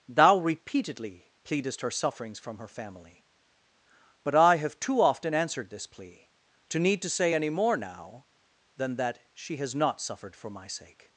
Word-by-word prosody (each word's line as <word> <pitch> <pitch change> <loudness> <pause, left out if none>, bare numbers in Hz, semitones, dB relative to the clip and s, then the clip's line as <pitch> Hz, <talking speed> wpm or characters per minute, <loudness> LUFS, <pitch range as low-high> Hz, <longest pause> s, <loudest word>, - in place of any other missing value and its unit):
Thou 160 +10 +8
repeatedly 160 - -4
pleadest 140 -4 -4
her 125 - -4
sufferings 115 -8 -4
from 115 -2 -12
her 110 - -14
family. 95 -6 -16 1.0
But 145 0 -2
I 170 +2 +8
have 150 -1 -6
too 265 -3 +1
often 160 -2 +2
answered 155 - -2
this 105 - -11
plea, 90 -2 -21 0.4
to 160 - -2
need 190 +4 +2
to 180 - -4
say 170 -1 +2
any 155 -1 0
more 210 +7 +1
now, 90 -3 -14 0.5
than 130 -1 -4
that 120 -2 -4
she 165 - -9
has 140 -2 -5
not 150 +2 0
suffered - - -9
for - - -14
my - - -16
sake. - - -12
145 Hz, 170 wpm, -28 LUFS, 110-165 Hz, 1.0 s, Thou